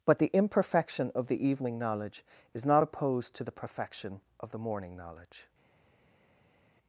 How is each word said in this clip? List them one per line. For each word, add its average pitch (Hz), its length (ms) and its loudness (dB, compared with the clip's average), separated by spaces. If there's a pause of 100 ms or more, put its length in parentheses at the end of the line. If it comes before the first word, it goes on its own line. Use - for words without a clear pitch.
But 151 160 6
the 156 140 4
imperfection 185 800 2
of 127 140 -2
the 131 180 0
evening 135 320 0
knowledge 107 480 -4 (280)
is 120 120 -8
not 147 180 8
opposed 135 540 -2
to - 80 -8
the 117 80 -8
perfection - 680 -10 (180)
of 110 140 -12
the 110 80 -10
morning 101 360 -6
knowledge. 85 540 -18 (1400)